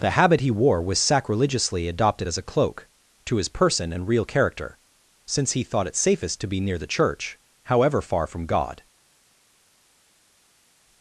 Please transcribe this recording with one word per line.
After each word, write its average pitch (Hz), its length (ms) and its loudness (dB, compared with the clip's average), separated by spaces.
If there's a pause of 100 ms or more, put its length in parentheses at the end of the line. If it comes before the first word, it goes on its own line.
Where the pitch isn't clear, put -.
The 101 160 0
habit 170 240 6
he 135 80 0
wore 107 320 2
was 92 160 -2
sacrilegiously 117 880 0
adopted 95 400 0
as 85 120 -4
a 92 100 -10
cloak - 400 -2 (380)
to 120 100 -2
his 95 140 -2
person 95 420 0
and 90 160 -6
real 117 160 2
character, 90 540 -2 (480)
since 139 260 -2
he 127 120 -2
thought 98 240 -2
it - 80 -10
safest - 440 0
to 107 80 -6
be 95 140 -2
near 95 160 -2
the 78 100 -8
church, - 500 -2 (260)
however 127 360 2
far 85 260 -2
from 82 200 -8
God. 82 360 -4 (2250)